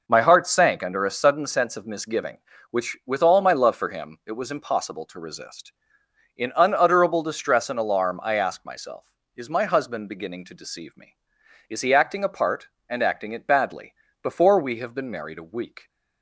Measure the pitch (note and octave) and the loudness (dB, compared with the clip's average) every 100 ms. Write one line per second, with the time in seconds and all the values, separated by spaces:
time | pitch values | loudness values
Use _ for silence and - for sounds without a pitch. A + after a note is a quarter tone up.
0 | _ A2+ A#2 F3 F3+ - E3 F2+ F#2 F#2+ | _ 4 8 6 6 2 2 2 -4 -2
1 | G2 - C#3+ D3 C#3 C#3 A#2+ - G#2 G2+ | -2 2 2 2 -4 -2 -2 -6 -12 -12
2 | A2 A2 D#2+ - _ - _ A#2+ A#2+ - | -4 -4 -4 -14 _ -20 _ -6 -6 -12
3 | - C3 E3 F#3+ F#3+ D3+ A#2+ - F2 F2 | -8 2 4 6 4 4 4 2 -6 -6
4 | D2+ D#2+ - A2 B2+ C#3+ - A#2 - D#2+ | -12 -16 -12 -10 -8 -10 -4 -4 -4 -12
5 | D#2+ F#2 E2 D2+ A#1+ - - _ _ _ | -12 -14 -14 -14 -16 -20 -20 _ _ _
6 | _ _ _ - B2 D3+ F#3 E3 F3 F3+ | _ _ _ -8 -4 2 2 4 4 6
7 | F3 E3 D#3 D3+ - A#2+ - B2 G#2+ G2 | 4 2 -4 -6 2 2 2 -4 0 0
8 | F#2 F2+ A2 G#2+ F#2+ - - B1 - G#1 | 0 -2 -2 0 -2 -4 -16 -14 -14 -16
9 | _ _ _ - A#2+ E3+ G3+ E3 A#2+ A#2 | _ _ _ -18 -6 -4 2 0 0 -8
10 | G2+ G2 F#2+ F2+ F2+ F2 - - D#2+ _ | -8 -10 -10 -10 -16 -18 -14 -14 -16 _
11 | - _ _ _ _ _ _ A2 B2+ C3+ | -20 _ _ _ _ _ _ -6 2 4
12 | D#3 G3 G3 - F2+ A#2 - _ _ A#2+ | 4 -2 -6 -2 -2 -2 -10 _ _ -2
13 | G#2+ E2+ G#2+ A2+ - C#3+ A2 D#2+ - _ | -2 -2 -10 -10 0 0 0 -6 -18 _
14 | _ _ C3 - F3+ G3+ C3+ A2+ A#2+ B2 | _ _ -10 2 4 4 0 -6 -8 -8
15 | C3 F2+ D2+ D#2+ E2 A2+ G#2+ - _ _ | -8 -8 -10 -14 -10 -8 -8 -12 _ _
16 | _ _ | _ _